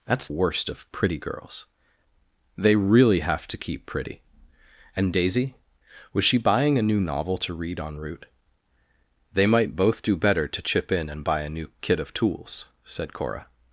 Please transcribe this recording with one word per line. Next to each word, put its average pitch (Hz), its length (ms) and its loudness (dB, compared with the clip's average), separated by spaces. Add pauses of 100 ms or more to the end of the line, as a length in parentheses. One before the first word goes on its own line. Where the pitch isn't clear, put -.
That's - 220 -2
worst 85 420 -2
of - 240 -12
pretty 87 260 0
girls. - 480 -8 (880)
They 107 200 4
really 104 440 6
have 80 280 -4
to - 80 -6
keep - 300 -10
pretty." - 340 -8 (760)
"And 95 180 0
Daisy? 98 420 0 (580)
Was 101 120 2
she - 140 4
buying 123 400 4
a 113 40 2
new 107 180 2
novel 82 380 -2
to - 160 -6
read 85 260 -6
en 78 160 -8
route? 76 300 -10 (1040)
They 95 140 4
might 107 300 2
both 98 260 2
do 104 140 2
better 82 320 0
to - 140 -8
'chip - 280 -2
in' 85 180 0
and 76 140 -8
buy 76 200 -2
a 73 60 -6
new 78 220 -8 (100)
kit 85 200 0
of 73 120 -8
tools," - 540 -2 (180)
said - 280 -8
Cora. - 340 -6 (260)